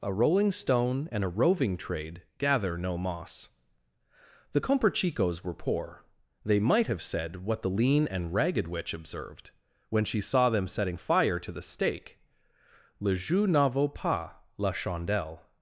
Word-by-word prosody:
A 100 - -2
rolling 175 - +4
stone 130 -7 +1
and 105 -3 -1
a - - 0
roving 115 - +2
trade 80 +2 -7 0.2
gather 130 -11 +2
no 90 0 -3
moss. 85 -2 -5 1.0
The 145 - +2
Comprachicos 180 - +1
were 90 -1 -5
poor. - - -5 0.4
They 105 -1 +3
might 135 - +3
have 90 -8 -2
said 85 +2 -3
what 110 +2 -2
the 95 - -1
lean 135 +9 +3
and 90 -2 -5
ragged 160 - +1
witch 85 0 -5
observed, 80 -2 -8 0.4
when 110 -1 +2
she 105 -1 -1
saw 125 +3 +4
them 105 -5 +1
setting 100 -3 0
fire - - +2
to - - -8
the - - -8
stake, - - -2 0.8
"Le 100 -2 +1
jeu 185 - +1
n'en 145 -6 +4
vaut 145 +2 0
pas - - -2 0.2
la - - 0
chandelle." 85 -2 -3
105 Hz, 160 wpm, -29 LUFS, 90-140 Hz, 1.0 s, rolling